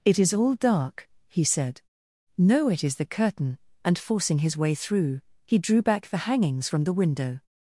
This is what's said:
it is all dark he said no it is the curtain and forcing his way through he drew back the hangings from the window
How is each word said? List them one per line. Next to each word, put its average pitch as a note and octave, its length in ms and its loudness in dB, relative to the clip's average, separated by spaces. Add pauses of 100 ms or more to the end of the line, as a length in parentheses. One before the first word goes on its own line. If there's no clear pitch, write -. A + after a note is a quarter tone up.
it G3 140 4
is F#3+ 160 2
all A#3+ 220 0
dark G3 520 -2 (200)
he - 160 -2
said C3+ 400 -2 (520)
no B3 340 4
it E3+ 140 -2
is C#3+ 120 -2
the D3+ 100 -4
curtain D3+ 540 -4 (260)
and F3+ 140 2
forcing F3 400 -2
his D#3 180 -2
way D#3 160 0
through D3 480 -2 (240)
he A3+ 140 2
drew A3 240 2
back G#3 260 -2
the F3 160 -4
hangings E3+ 440 0
from D3+ 180 0
the F#3 80 -2
window C#3 480 -2 (220)